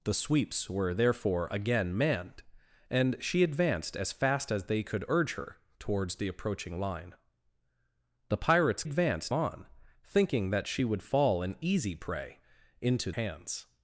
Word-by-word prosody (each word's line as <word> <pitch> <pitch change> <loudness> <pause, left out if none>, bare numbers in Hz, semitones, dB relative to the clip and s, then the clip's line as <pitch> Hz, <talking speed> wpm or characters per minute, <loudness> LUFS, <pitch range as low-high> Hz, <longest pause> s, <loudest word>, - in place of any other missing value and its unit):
The 105 - 0
sweeps 145 +6 +1
were 95 -1 -1
therefore 105 -5 +2
again 100 -3 0
manned, - - 0 0.5
and 130 0 +3
she 180 0 +4
advanced 160 - +1
as - - -2
fast 140 -1 +1
as 105 -3 0
they 110 +4 0
could 105 - -4
urge - - +2
her - - -10 0.2
towards 95 -3 -2
the 100 - -3
approaching 95 -2 -5
line. 90 -3 -5 1.2
The 105 - +1
pirates 165 - +4
advanced 155 - 0
on, - - -2 0.4
thinking 135 - +2
that 100 -2 0
she 130 - 0
would 105 -6 -1
fall 135 -10 +3
an 95 +1 -4
easy 165 - 0
prey - - -7 0.4
into 125 0 +1
hands. 110 -8 -5
110 Hz, 145 wpm, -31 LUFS, 95-140 Hz, 1.2 s, she